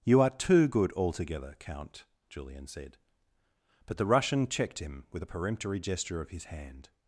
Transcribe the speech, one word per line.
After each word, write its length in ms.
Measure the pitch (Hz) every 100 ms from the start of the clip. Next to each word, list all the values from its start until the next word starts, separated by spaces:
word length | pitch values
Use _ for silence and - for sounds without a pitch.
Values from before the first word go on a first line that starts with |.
"You 180 | - 127
are 80 | 131
too 380 | - - 180 151
good 240 | 113 92
altogether, 600 | - 90 80 85 78 67 73
Count," 460 | - 71 76 - _ _ _
Julian 380 | 73 67 67 69
said; 300 | - 67 _ _ _ _ _ _ _ _ _
but 120 | - 85
the 80 |
Russian 420 | 101 127 - 139 127
checked 320 | - 120 -
him 260 | 76 67 -
with 120 | 82
a 60 | 80
peremptory 540 | 87 92 113 101 98
gesture 400 | 92 90 - 85
of 80 | 76
his 140 | 85
hand. 440 | - 80 69 65 69 _